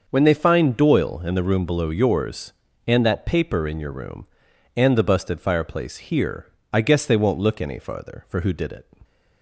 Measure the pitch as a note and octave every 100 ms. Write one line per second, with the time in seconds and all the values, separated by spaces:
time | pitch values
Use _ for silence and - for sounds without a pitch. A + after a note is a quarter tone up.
0 | _ C3+ D3+ D3 E3+ E3+ D#3 A#2 D3+ A#2
1 | B1 E2+ F2 F#2 F2+ F#2+ E2+ E2+ E2 E2
2 | B2 E2+ A1+ A#1+ - _ _ _ - A#2+
3 | A2+ G#2 - E3+ E3 F2+ D#2 D#2 D2+ C2
4 | G#1 G1+ - _ _ _ _ - C3 A#2
5 | G2 F#2+ - E2+ - F2 D#2+ - B1 -
6 | - D#3+ D#2+ G1+ - _ _ G#2+ A2+ D3
7 | - A2 G#2 D#2 G#2 - D2 A#1+ - -
8 | - - _ F#2 F#2+ D#2+ D2 A1 - _
9 | - _ _ _